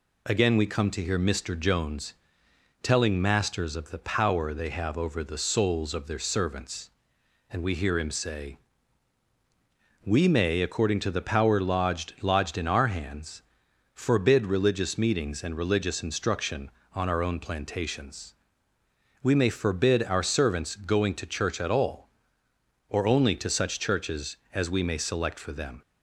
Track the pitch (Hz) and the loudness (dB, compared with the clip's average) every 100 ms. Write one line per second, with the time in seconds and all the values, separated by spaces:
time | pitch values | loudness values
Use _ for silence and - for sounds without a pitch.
0 | _ _ - 107 117 113 104 - 101 98 | _ _ -2 4 6 6 4 2 0 0
1 | 85 95 92 98 - 87 90 87 76 73 | -2 2 2 0 -2 0 2 2 0 -6
2 | - - _ _ _ _ _ _ - 127 | -8 -14 _ _ _ _ _ _ 2 4
3 | 117 92 98 104 101 - 82 80 78 82 | 4 2 2 2 0 -4 -4 -6 -10 -12
4 | - - 107 90 76 78 80 71 82 80 | -6 0 2 2 -2 -4 -6 -6 -6 -4
5 | 82 80 76 76 - - 95 82 76 80 | -6 -6 -8 -6 -2 0 0 0 -4 -8
6 | 73 76 - 113 82 67 64 - - _ | -8 -8 -4 -2 -2 -6 -12 -14 -14 _
7 | _ _ _ _ _ 90 87 85 98 85 | _ _ _ _ _ -6 -4 -2 0 0
8 | 78 - 85 76 71 71 _ _ _ _ | -2 -6 -8 -8 -12 -16 _ _ _ _
9 | _ _ _ _ _ _ _ _ _ _ | _ _ _ _ _ _ _ _ _ _
10 | - 113 185 139 87 85 90 - 107 104 | 2 4 6 4 4 2 0 0 2 2
11 | 98 87 - 110 110 104 92 92 92 85 | 0 -4 0 4 4 4 2 2 0 -2
12 | - - 95 95 95 - 82 101 127 90 | -8 -4 2 2 0 -4 0 2 2 -2
13 | 69 73 78 - _ _ _ _ _ - | -8 -12 -14 -16 _ _ _ _ _ -8
14 | - 113 95 135 101 95 101 95 90 - | 2 4 6 4 4 2 2 2 -4 0
15 | 113 92 73 73 87 78 87 101 90 - | 0 0 -4 -6 -6 -4 0 0 0 -4
16 | 85 - 117 101 - 73 69 _ _ 98 | -6 -4 -2 -2 -4 -8 -10 _ _ -6
17 | 92 85 87 85 - 80 71 92 80 - | -2 0 0 -4 -6 -8 -8 -6 -6 -8
18 | 71 - - _ _ _ _ _ _ _ | -14 -16 -18 _ _ _ _ _ _ _
19 | _ _ 127 143 123 - 107 92 123 123 | _ _ 2 4 4 2 -2 4 4 4
20 | 110 92 85 - 131 87 76 - 95 107 | 2 0 0 2 2 2 -4 -10 0 2
21 | 104 87 92 - 95 - 85 120 120 - | 2 -2 -8 -2 -2 -2 0 0 0 -4
22 | - _ _ _ _ _ _ _ _ 104 | -20 _ _ _ _ _ _ _ _ 2
23 | 101 135 123 87 - - 92 - - 95 | 4 4 4 2 -2 -2 -2 -2 -2 -2
24 | - 78 73 - _ 98 87 95 87 80 | -2 -6 -8 -14 _ -4 -2 0 0 -2
25 | - 87 82 - - 76 71 62 _ _ | -4 -2 -4 -4 -12 -8 -10 -12 _ _